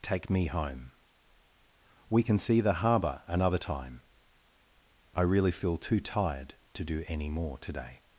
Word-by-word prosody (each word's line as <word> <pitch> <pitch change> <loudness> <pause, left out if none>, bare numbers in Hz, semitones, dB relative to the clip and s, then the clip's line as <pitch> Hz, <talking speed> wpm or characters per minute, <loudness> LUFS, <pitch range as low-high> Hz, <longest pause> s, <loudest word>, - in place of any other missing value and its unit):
"Take 95 -4 -3
me 95 -2 +2
home. 70 -7 -5 1.2
We 115 +1 +5
can 110 -3 +3
see 115 +2 +5
the 100 -5 +2
harbor 110 - +2
another 90 +1 +2
time. 65 -6 -6 1.1
I 90 - +1
really 95 +1 +4
feel 85 -1 -2
too 110 +3 +1
tired 75 -12 -3 0.2
to - - -6
do 80 0 -4
any 75 -3 -5
more 80 -4 -5
today." 60 0 -10
85 Hz, 145 wpm, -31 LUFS, 75-100 Hz, 1.2 s, We